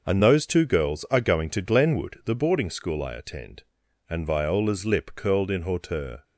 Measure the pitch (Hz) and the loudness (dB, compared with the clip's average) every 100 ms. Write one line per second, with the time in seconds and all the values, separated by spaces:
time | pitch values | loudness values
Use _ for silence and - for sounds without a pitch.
0 | - 98 107 151 - 165 156 87 76 76 | 0 4 6 4 4 2 4 2 2 -4
1 | - 127 113 82 80 107 92 117 160 127 | 0 0 2 0 0 -4 2 4 4 0
2 | - - - 120 151 180 92 - 90 76 | -4 -8 -6 -2 0 0 -2 -6 -4 -4
3 | 67 60 - 73 52 - _ _ _ _ | -4 -8 -12 -12 -12 -18 _ _ _ _
4 | _ 82 80 76 76 98 107 98 104 104 | _ -6 -2 -2 0 0 0 -2 0 -2
5 | - - 101 98 98 95 87 90 - 80 | -2 -6 0 0 0 -4 -2 -6 -4 -6
6 | 67 58 _ | -6 -12 _